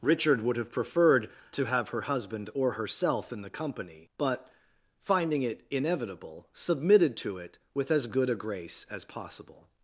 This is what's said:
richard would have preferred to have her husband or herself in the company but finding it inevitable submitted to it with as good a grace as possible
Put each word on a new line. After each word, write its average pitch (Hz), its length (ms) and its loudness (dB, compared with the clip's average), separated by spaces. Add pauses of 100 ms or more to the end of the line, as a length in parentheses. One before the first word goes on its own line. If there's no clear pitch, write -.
richard 139 400 4
would 117 160 0
have 117 140 -6
preferred 131 580 4 (260)
to 139 100 0
have 120 240 -2
her 113 140 -4
husband 107 520 -4
or 131 180 0
herself 113 600 0
in 107 80 -8
the 101 80 -12
company 92 680 -10
but 131 320 -2 (500)
finding 165 440 0
it 117 280 -4
inevitable 117 800 -4
submitted 170 640 4
to 98 220 -4
it 87 200 -14 (140)
with 139 180 -2
as 143 160 2
good 127 220 2
a 120 60 2
grace 98 560 -6
as 101 140 -8
possible - 680 -12 (140)